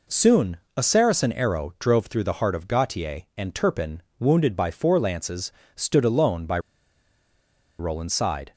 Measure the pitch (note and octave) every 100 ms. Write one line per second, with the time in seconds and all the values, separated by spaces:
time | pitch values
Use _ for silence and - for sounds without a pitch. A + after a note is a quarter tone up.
0 | _ - A3+ A3+ G2 E2+ _ - - G#3+
1 | A#3 F#3 B2 - B2 E2 D2 - A#2+ A#2
2 | - A#2 G2 F2 G#2+ F2 E2+ A#2+ C3 -
3 | D#2 D2 - - F#2+ - G3+ - D#2 D#2+
4 | _ _ A#2+ E3 D3 F#2 F2 - D#3+ F3+
5 | G#2 E2+ - F2+ - _ _ - - D3+
6 | A#2 B2 D3 E2+ E2 F2 - _ _ _
7 | _ _ _ _ _ _ _ - E2 D#2+
8 | E2+ - G#2 C#2+ C2+